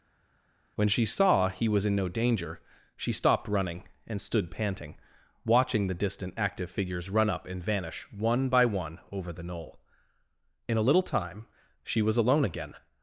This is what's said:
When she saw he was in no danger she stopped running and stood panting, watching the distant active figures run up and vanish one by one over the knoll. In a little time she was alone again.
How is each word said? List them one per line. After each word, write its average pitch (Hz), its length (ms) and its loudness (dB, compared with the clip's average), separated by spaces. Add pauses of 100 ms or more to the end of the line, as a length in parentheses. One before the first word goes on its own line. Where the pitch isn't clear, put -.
(760)
When 107 120 2
she 113 180 2
saw 117 420 4
he 113 200 -2
was 104 180 2
in 101 100 2
no 95 140 0
danger 98 500 -2 (380)
she - 140 -4
stopped - 360 0
running 92 400 -2 (180)
and 101 160 -4
stood 95 320 -2
panting, 95 440 -6 (480)
watching 113 440 2
the 92 80 -2
distant 92 420 -4
active 98 320 -4
figures 90 400 -4
run 107 180 2
up 90 180 -4
and 90 180 -8
vanish 92 480 -6
one 117 380 0
by 123 160 4
one 87 340 -4 (120)
over 90 200 -4
the 87 100 -10
knoll. 85 380 -8 (880)
In 113 100 2
a 110 40 4
little 156 220 6
time 98 440 -4 (360)
she - 180 0
was 107 160 4
alone 127 260 4
again. 80 320 -4 (260)